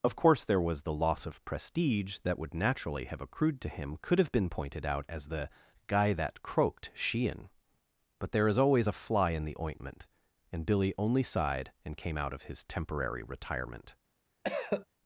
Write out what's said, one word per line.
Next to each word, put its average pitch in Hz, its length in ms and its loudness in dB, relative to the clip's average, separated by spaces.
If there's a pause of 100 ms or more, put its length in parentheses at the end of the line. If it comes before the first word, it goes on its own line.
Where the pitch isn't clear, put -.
Of 123 120 0
course 160 300 6
there 95 160 4
was 82 200 0
the 80 120 -2
loss 78 340 2
of - 180 -10
prestige 104 760 -2
that 90 160 0
would 80 160 -6
naturally 82 500 -2
have - 160 -8
accrued 143 400 -2
to 85 80 -4
him 76 320 -6
could - 160 2
have 175 140 2
been 98 180 2
pointed 71 340 -4
out 71 240 -2
as 76 200 -10
the 76 200 -4 (380)
"guy 104 280 4
that 80 280 -4
croaked - 540 0
Sheehan"; - 540 -2 (680)
but - 140 -6
there 107 160 4
is 104 100 4
always 131 320 6
a 104 60 2
fly 98 380 2
in 78 120 0
the 78 160 -4
ointment, - 480 -8 (460)
and 82 120 -4
Billy 98 320 4
only 113 240 2
sighed 71 520 -2 (100)
and 78 140 -8
came 78 200 -4
out 71 140 -2
of 67 120 -10
his - 200 -10
temporary 67 600 -4
retirement. 60 760 -8 (1080)